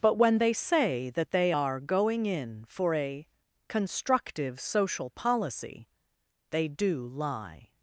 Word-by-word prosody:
But 215 0 +6
when 225 0 +6
they 230 0 +5
say 220 - +1
that 160 +5 -2
they 180 -1 +4
are 135 -4 0
going 210 +9 +1
in 120 - -4
for 170 +7 -1
a 145 +1 -3 0.4
"constructive 195 - -1
social 195 -11 0
policy," 230 - -2 0.6
they 160 0 0
do 150 -3 -1
lie. 120 - -7
160 Hz, 130 wpm, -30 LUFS, 135-215 Hz, 0.6 s, But